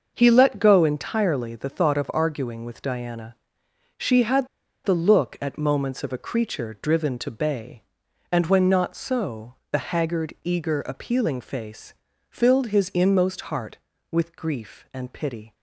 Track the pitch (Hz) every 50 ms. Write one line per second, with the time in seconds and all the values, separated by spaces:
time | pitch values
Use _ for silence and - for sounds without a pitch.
0 | _ _ _ - 240 240 233 240 262 269 - - - 214 202 185 165 151 147 147
1 | - - - 220 208 185 151 127 120 113 117 113 - 139 - - 180 151 143 147
2 | 143 - - 156 160 160 143 - 131 120 117 113 117 120 117 - - 135 127 123
3 | 120 120 117 113 110 113 117 _ _ _ _ _ _ _ _ _ _ _ _ _
4 | - - 247 254 233 214 262 277 254 - _ _ _ _ _ _ _ - 185 170
5 | 165 190 214 175 127 - - - 139 143 - - 151 147 147 143 139 135 131 -
6 | - 123 127 123 - - - 233 233 - - - 123 110 110 _ - 151 160 165
7 | 151 143 127 117 - 139 117 - 147 156 143 120 110 104 - 113 _ _ _ _
8 | _ _ _ _ _ _ - 175 170 160 190 190 185 185 190 185 185 - - -
9 | - - 254 247 202 135 113 110 110 120 - _ _ _ - 139 - - - 170
10 | 165 160 170 165 160 151 - _ _ 175 175 175 147 165 156 143 - - 135 _
11 | - - 240 262 233 165 135 127 - - - 123 113 107 110 - - - - _
12 | _ _ _ _ _ _ _ - 240 247 254 269 254 220 196 202 185 - _ 175
13 | 180 196 196 190 180 185 - - - - 156 131 113 - - _ _ _ _ _
14 | _ _ - 170 165 - _ - - 160 147 123 107 - - - - _ - 131
15 | 127 123 - - - 143 117 110 107 113 _ _